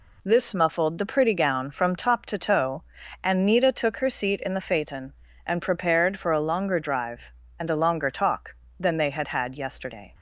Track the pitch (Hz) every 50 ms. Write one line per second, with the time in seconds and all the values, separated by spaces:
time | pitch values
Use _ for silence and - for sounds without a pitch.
0 | _ - - - _ 190 220 247 254 - - 180 165 160 - 175 160 156 165 170
1 | 202 208 - 277 262 226 202 165 156 143 135 131 127 143 - - 185 180 180 -
2 | - 247 240 233 - - 220 196 - - 208 165 131 131 131 160 - - - -
3 | - - - - - 185 190 185 190 202 220 240 247 262 254 - - 226 214 -
4 | 262 262 - - 214 196 202 - - 190 185 190 - - 190 156 151 - 143 135
5 | 131 135 - - - - - - - - 156 175 - - 180 175 - 175 165 165
6 | 170 185 196 - - 175 160 151 151 156 165 185 196 196 185 165 - 147 139 127
7 | 120 117 120 123 - - - - - - - - 165 165 160 151 160 165 170 160
8 | 143 135 - - 196 180 123 - - - - - - - - - 180 180 165 160
9 | 151 143 135 156 147 - - 139 123 127 131 143 135 131 - - - 127 117 107
10 | 101 90 - -